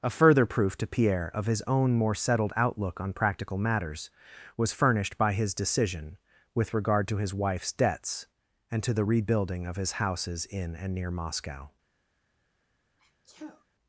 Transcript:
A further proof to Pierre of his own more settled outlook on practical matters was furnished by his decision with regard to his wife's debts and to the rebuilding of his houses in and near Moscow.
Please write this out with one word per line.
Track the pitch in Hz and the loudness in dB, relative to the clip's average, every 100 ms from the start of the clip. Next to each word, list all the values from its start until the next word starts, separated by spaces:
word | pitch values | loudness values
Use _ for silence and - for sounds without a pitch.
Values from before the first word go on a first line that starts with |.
A | 123 | -4
further | - 160 139 113 | 6 8 8 6
proof | - 98 - | 2 0 0
to | 110 | -4
Pierre | - 110 92 82 | 2 2 2 -2
of | - | -4
his | 104 110 - | -2 -2 0
own | 135 131 | 2 4
more | 117 110 | 2 2
settled | 104 - 120 104 | 0 0 2 2
outlook | 110 120 - 98 - | 2 0 0 -6 -4
on | 95 | -6
practical | - 107 92 - 95 | 0 0 0 -6 -2
matters | 110 110 82 76 - _ - - - - | 0 0 -2 -8 -14 _ -20 -20 -14 -2
was | 113 | -2
furnished | - 135 110 95 - | 2 4 4 -2 0
by | 107 | 0
his | 101 104 | 2 -2
decision | - 98 - 107 90 78 - _ _ _ | -2 -2 0 0 -2 -10 -16 _ _ _
with | 120 110 | -4 -2
regard | 113 101 104 101 | -2 0 0 0
to | 104 | -2
his | 101 | -2
wife's | 98 98 92 - | -2 -2 -2 -8
debts | - 117 82 - - - _ _ _ _ | 0 0 0 -8 -12 -14 _ _ _ _
and | 113 | -4
to | 123 | 0
the | 107 | 0
rebuilding | 104 117 104 110 92 90 87 | 2 2 2 0 0 -4 -6
of | 90 | -6
his | 92 | -6
houses | - 104 87 - 85 - | -2 -4 -2 -6 -8 -8
in | 98 87 82 | -6 -6 -6
and | 95 | -6
near | 92 90 | -4 -4
Moscow. | 87 82 - 82 69 71 _ _ _ _ _ _ _ _ _ _ _ _ _ _ _ _ - 311 - _ _ | -4 -6 -8 -10 -12 -16 _ _ _ _ _ _ _ _ _ _ _ _ _ _ _ _ -18 -18 -18 _ _